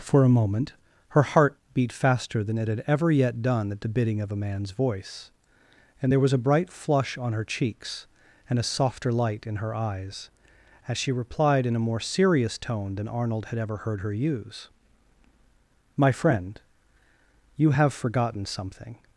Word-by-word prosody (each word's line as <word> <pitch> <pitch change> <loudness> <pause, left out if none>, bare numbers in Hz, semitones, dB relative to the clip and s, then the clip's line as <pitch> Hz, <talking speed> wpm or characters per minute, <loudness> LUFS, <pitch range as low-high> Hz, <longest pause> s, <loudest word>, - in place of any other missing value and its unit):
For 140 -2 +5
a 125 -2 +7
moment 110 +6 -1 0.4
her 150 - +6
heart 145 +1 +4 0.2
beat 125 -3 +1
faster 125 -4 +1
than 110 +2 -3
it 110 0 -2
had 110 +2 -3
ever 150 +3 +3
yet 125 -5 +2
done 115 -5 0
at 100 0 -9
the 115 - -4
bidding 110 -2 0
of 105 0 -5
a 100 0 -4
man's 100 -1 -5
voice, 100 -3 -4 0.7
and 130 -2 +2
there 135 0 +5
was 135 0 +4
a 135 - +4
bright 145 +8 +2
flush 140 -4 -1
on 120 -3 -3
her 110 +1 -3
cheeks, - - -5 0.4
and 125 - +1
a 115 - 0
softer 125 +1 0
light 115 -2 -1
in 110 -2 -6
her 110 +1 -5
eyes, 100 -3 -6 0.6
as 120 - -3
she 135 - 0
replied 130 +2 +2
in 115 -1 0
a 115 0 0
more 115 -1 -2
serious 155 - +2
tone 100 -5 -6
than 105 +2 -6
Arnold 115 -3 -3
had 115 - -6
ever 110 -1 -5
heard 105 -1 -5
her 105 +2 -5
use 130 -1 -4 1.3
"My 135 -2 +6
friend, 110 - 0 1.0
you 155 0 +5
have 145 -1 +4
forgotten 115 -4 -2
something. 105 +4 -9
115 Hz, 180 wpm, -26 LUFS, 105-135 Hz, 1.3 s, a